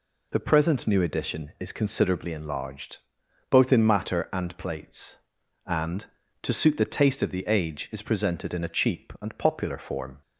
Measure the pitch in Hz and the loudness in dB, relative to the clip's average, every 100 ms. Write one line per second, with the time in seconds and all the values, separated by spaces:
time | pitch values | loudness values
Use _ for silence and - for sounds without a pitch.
0 | _ _ _ 107 - 151 147 139 - 98 | _ _ _ -6 4 4 4 0 2 2
1 | 85 82 76 80 76 - 90 - 104 - | 2 -2 -4 -8 -10 -8 -8 -2 0 2
2 | 95 90 87 78 76 69 67 69 - - | 2 0 -4 -8 -6 -6 -6 -10 -14 -16
3 | _ _ _ _ _ 131 127 117 110 101 | _ _ _ _ _ 6 6 4 6 2
4 | - 90 - 95 87 - 90 78 73 - | 0 -4 -2 -4 -4 -6 -8 -8 -4 -4
5 | - - _ _ _ _ - 82 82 92 | -4 -8 _ _ _ _ -4 -2 0 -4
6 | - _ _ _ - - 156 147 110 - | -8 _ _ _ 0 4 4 2 0 4
7 | 143 - 92 90 - 107 82 76 - 107 | 2 2 -2 -2 0 0 0 -6 -8 -10
8 | - 104 98 87 85 87 85 - 120 90 | -2 0 0 -2 -4 -4 -4 -2 -2 -2
9 | _ - 107 - - - 85 69 - 69 | _ -10 -10 -2 -2 0 -6 -6 -8 -8
10 | 65 71 _ | -8 -14 _